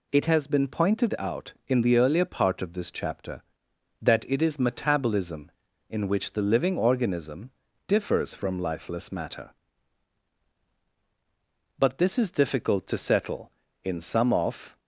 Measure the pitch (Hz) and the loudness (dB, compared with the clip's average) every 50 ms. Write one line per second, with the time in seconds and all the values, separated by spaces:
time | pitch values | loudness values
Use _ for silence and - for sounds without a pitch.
0 | _ _ - 143 139 165 160 156 139 139 147 139 139 135 - - 165 196 220 - | _ _ 0 2 4 4 2 2 2 0 0 0 0 0 0 0 2 2 4 2
1 | 247 202 - - 98 92 78 69 - - - _ _ _ 131 123 113 120 120 120 | 0 -2 -2 -4 -4 -6 -6 -6 -10 -14 -20 _ _ _ 2 2 4 4 4 4
2 | 123 135 151 170 180 175 - - 110 95 92 - 95 85 85 90 85 - _ - | 4 4 2 0 0 -2 0 2 2 2 2 0 -6 -6 -6 -8 -8 -8 _ -6
3 | - 82 73 _ - - 69 - _ _ _ _ _ _ _ _ _ _ _ _ | -6 -6 -6 _ -10 -12 -12 -12 _ _ _ _ _ _ _ _ _ _ _ _
4 | 113 120 113 113 - - 135 135 156 165 151 - 127 123 - - - 151 147 147 | 4 4 4 4 2 -2 0 0 0 -2 0 0 -2 -2 -2 -2 -2 0 0 2
5 | 131 120 104 101 92 85 82 76 73 - _ _ _ _ _ _ _ _ 113 107 | 0 0 0 0 -2 -2 -8 -10 -10 -16 _ _ _ _ _ _ _ _ -4 -4
6 | 101 95 101 98 - - _ 107 101 101 113 123 151 185 190 127 104 120 131 127 | 0 0 0 -2 -2 -2 _ -2 2 2 2 2 2 0 0 2 2 2 2 2
7 | 123 104 90 85 76 78 76 82 113 131 _ _ _ _ _ _ _ - 196 220 | 0 -2 -2 -4 -6 -8 -12 -12 -14 -16 _ _ _ _ _ _ _ 0 0 0
8 | 202 - 104 87 73 - - - - 95 92 90 90 82 80 76 - - 87 85 | 2 2 0 0 0 -2 -6 -6 -4 -4 -2 -2 -2 -4 -4 -4 -6 -8 -8 -8
9 | - - 95 90 80 - - - 57 - _ _ _ _ _ _ _ _ _ _ | -8 -8 -6 -8 -8 -8 -10 -14 -14 -16 _ _ _ _ _ _ _ _ _ _
10 | _ _ _ _ _ _ _ _ _ _ _ _ _ _ _ _ _ _ _ _ | _ _ _ _ _ _ _ _ _ _ _ _ _ _ _ _ _ _ _ _
11 | _ _ _ _ _ _ _ _ _ _ _ _ _ _ _ _ 135 131 - - | _ _ _ _ _ _ _ _ _ _ _ _ _ _ _ _ 0 0 2 0
12 | 175 190 - - 226 175 _ - 143 - - 127 - - 104 95 - - - - | 0 0 2 0 -2 0 _ 0 0 2 0 -2 0 0 0 0 0 -2 -4 -4
13 | - - 113 98 - - 80 - - _ _ _ _ _ _ _ _ 95 90 85 | 2 2 2 2 2 -2 -8 -8 -10 _ _ _ _ _ _ _ _ -6 -4 -4
14 | 80 - - 113 120 127 110 90 82 107 - - - - - _ _ | -4 -2 0 2 2 4 2 2 0 -2 -4 -6 -18 -20 -20 _ _